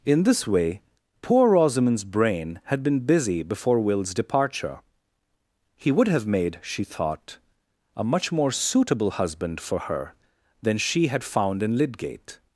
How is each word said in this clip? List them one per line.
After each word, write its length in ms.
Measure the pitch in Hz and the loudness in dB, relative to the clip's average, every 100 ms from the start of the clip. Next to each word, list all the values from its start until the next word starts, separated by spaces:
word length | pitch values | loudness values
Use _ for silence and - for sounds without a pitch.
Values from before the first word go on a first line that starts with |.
In 180 | - 151 | 2 2
this 240 | 196 247 - | 4 2 2
way 340 | 92 85 95 _ _ _ _ | 2 2 -4 _ _ _ _
poor 300 | - 247 240 | 2 4 6
Rosamond's 520 | 185 156 127 123 113 | 6 4 4 2 0
brain 560 | 98 104 113 87 80 87 | -2 2 2 0 -6 -10
had 160 | - 139 | -4 -2
been 200 | 139 139 | 0 0
busy 420 | 123 165 113 85 | 2 2 2 -2
before 360 | 80 101 - 120 | -4 -4 0 2
Will's 340 | 104 101 92 | 2 0 -2
departure. 680 | 92 - 139 135 - 73 67 _ _ _ _ _ _ _ _ _ _ | -4 0 0 0 -4 -8 -10 _ _ _ _ _ _ _ _ _ _
He 140 | 151 | 2
would 160 | 143 226 | 4 4
have 180 | 156 | 2
made, 340 | 107 101 87 85 | 2 0 0 -4
she 220 | - - | -10 -6
thought, 540 | 101 - 80 78 - - _ _ _ _ _ | -6 -4 -4 -4 -12 -20 _ _ _ _ _
a 80 | - | -6
much 280 | 110 175 - | -2 -2 0
more 200 | 160 143 | 0 0
suitable 600 | - - 254 - 120 104 | -2 0 0 0 0 -2
husband 500 | - 90 80 87 80 | -2 -4 -4 -6 -6
for 180 | - 90 | -6 -6
her 360 | - 73 69 _ _ _ _ _ | -4 -6 -8 _ _ _ _ _
than 160 | 110 107 | -2 -2
she 300 | - 170 156 | -2 0 0
had 160 | 131 | -2
found 400 | - 120 98 98 | -2 0 0 0
in 140 | 107 117 | -2 0
Lydgate. 640 | 147 110 - 60 - - _ | -2 -4 -10 -10 -18 -20 _